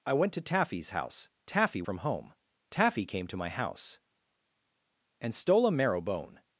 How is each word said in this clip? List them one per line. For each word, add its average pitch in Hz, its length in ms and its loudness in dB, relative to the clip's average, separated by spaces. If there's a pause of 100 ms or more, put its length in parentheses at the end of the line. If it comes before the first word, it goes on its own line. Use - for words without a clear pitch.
I 139 80 2
went 175 200 4
to - 80 -4
Taffy's 160 500 0
house, - 380 -6 (180)
Taffy 196 360 0
from 92 180 -4
home; 82 340 -4 (360)
Taffy 202 360 2
came 92 220 -4
to 92 100 -8
my 87 120 -4
house - 500 -6 (1200)
And 113 140 -4
stole 214 320 4
a 226 60 4
marrow 131 300 2
bone. 85 400 -4 (200)